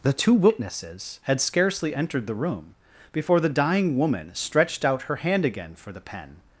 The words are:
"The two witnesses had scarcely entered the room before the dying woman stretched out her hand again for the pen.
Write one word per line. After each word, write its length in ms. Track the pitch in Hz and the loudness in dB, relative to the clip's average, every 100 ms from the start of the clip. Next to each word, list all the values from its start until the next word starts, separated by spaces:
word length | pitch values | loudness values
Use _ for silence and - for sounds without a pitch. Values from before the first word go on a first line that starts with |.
"The 100 | 135 | 0
two 200 | 135 - | 2 4
witnesses 840 | 233 190 220 101 - 85 90 - - | 6 6 4 -8 -8 -12 -14 -16 -10
had 160 | - 135 | -2 0
scarcely 540 | - 175 190 190 156 | 0 2 0 0 -4
entered 320 | 143 160 139 107 | -2 -2 -4 -4
the 60 | |
room 420 | 107 170 101 80 - _ - - | -4 -4 -6 -10 -20 _ -20 -8
before 280 | 156 151 175 | -6 2 2
the 100 | 156 | 4
dying 480 | 139 143 190 185 131 | 2 2 2 2 2
woman 340 | 156 98 78 | 2 0 -4
stretched 500 | - - 151 170 - | -10 0 2 2 0
out 200 | 143 131 | 0 0
her 140 | - 147 | -4 -4
hand 280 | 165 196 | 0 0
again 300 | 147 101 82 | 0 -2 -12
for 160 | 82 - | -14 -14
the 100 | 92 | -14
pen. 360 | - 98 71 80 _ _ | -12 -14 -14 -20 _ _